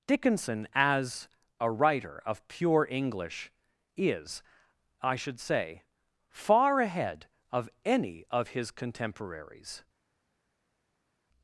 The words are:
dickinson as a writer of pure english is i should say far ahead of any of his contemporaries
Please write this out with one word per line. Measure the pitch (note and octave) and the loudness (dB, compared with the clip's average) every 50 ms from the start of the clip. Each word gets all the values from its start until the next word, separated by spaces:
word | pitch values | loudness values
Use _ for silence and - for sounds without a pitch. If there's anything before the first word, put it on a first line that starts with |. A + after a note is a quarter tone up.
| _ | _
dickinson | - C#4 - - C4 A3 F#3 - - A2+ G#2+ G#2+ - - | 2 0 4 4 2 2 2 0 -4 -4 -4 -6 0 4
as | C3 C#3 C#3+ C#3+ C3+ C3 B2 - - - - _ _ _ _ _ _ | 4 4 6 4 2 0 -2 -8 -12 -14 -16 _ _ _ _ _ _
a | A#2 A#2 | 0 0
writer | A2+ G#2+ C#3+ D#3 D3+ C3 G2+ E2 C#2+ - - | 2 4 4 4 4 2 -4 -8 -14 -8 -6
of | A2 G#2+ - _ | -6 -6 -6 _
pure | - - - E3+ E3+ D#3+ D#3 D3+ - | -18 -6 0 2 4 4 4 4 2
english | B2+ C3+ C#3 C3 A2 F#2+ F2 E2 - - - - _ _ _ _ _ _ _ _ _ | -2 -2 -2 -2 -2 -4 -6 -6 -8 -12 -14 -14 _ _ _ _ _ _ _ _ _
is | - F#3+ E3 A2 E2 D2+ D#2 - - _ _ _ _ _ _ _ _ _ _ _ _ | 0 0 0 0 -2 -6 -12 -12 -14 _ _ _ _ _ _ _ _ _ _ _ _
i | - C3 C3 | -2 -2 -2
should | B2 - C#3+ B2+ A2+ | -2 -4 -8 -10 -10
say | - - D#3+ A#2+ F#2 D#2+ D#2+ - _ _ _ _ _ _ _ _ _ _ | -4 -2 0 0 0 -4 -8 -16 _ _ _ _ _ _ _ _ _ _
far | _ - - - G#3+ A#3 C4 C#4+ C#4 C4+ | _ -8 2 4 6 6 6 4 4 2
ahead | A#3+ G3+ E3+ F3+ B2+ F#2+ D#2 D2+ - _ _ _ _ _ | 0 0 -2 -2 -4 -4 -4 -8 -16 _ _ _ _ _
of | - B2 A2+ - _ _ _ | -4 -4 -4 -4 _ _ _
any | A2 B2+ - - F#2+ E2 E2 - _ | 2 2 2 2 -2 -8 -14 -10 _
of | - A#2+ A#2 - | -2 -2 -2 0
his | - B2+ A#2+ - | -4 -4 -4 -4
contemporaries | - - B2 B2 A2+ - A#2+ G#2+ G2 - G#2+ F#2 E2 D#2 D2 - - - - - - - - _ _ _ _ _ _ _ _ _ _ _ _ _ _ _ _ _ _ _ _ _ _ _ _ _ _ _ _ _ _ _ | -6 -8 -8 -8 -4 -4 -6 -6 -4 -8 -10 -8 -8 -10 -12 -14 -18 -18 -16 -16 -16 -16 -18 _ _ _ _ _ _ _ _ _ _ _ _ _ _ _ _ _ _ _ _ _ _ _ _ _ _ _ _ _ _ _